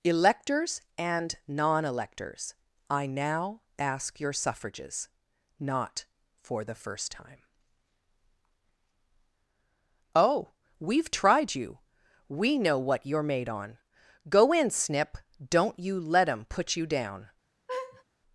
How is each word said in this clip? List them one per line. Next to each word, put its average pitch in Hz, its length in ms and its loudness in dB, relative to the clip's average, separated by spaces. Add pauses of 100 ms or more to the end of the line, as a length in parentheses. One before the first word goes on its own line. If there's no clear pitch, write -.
"Electors 208 760 2 (160)
and 170 400 -2 (100)
non 156 380 2
electors, - 680 -8 (340)
I 143 160 0
now 156 560 -4 (160)
ask 139 420 -4
your 143 140 -4
suffrages, - 760 -6 (500)
not 135 460 -4 (360)
for 110 220 -6
the 110 100 -8
first - 380 -10
time" - 320 -20 (2750)
"Oh! 226 380 4 (260)
we've 240 320 0
tried 240 420 4
you. 120 260 -8 (480)
We 214 300 0
know 160 220 2
what 131 260 0
you're 147 160 -2
made 135 260 -2
on. 107 300 -10 (500)
Go 208 240 6
in, 320 200 2
Snip; - 460 -2 (320)
don't 170 280 2
you 185 220 -6
let 170 300 4
'em 110 160 -4
put - 300 -4
you 165 100 -4
down." 107 460 -4 (1040)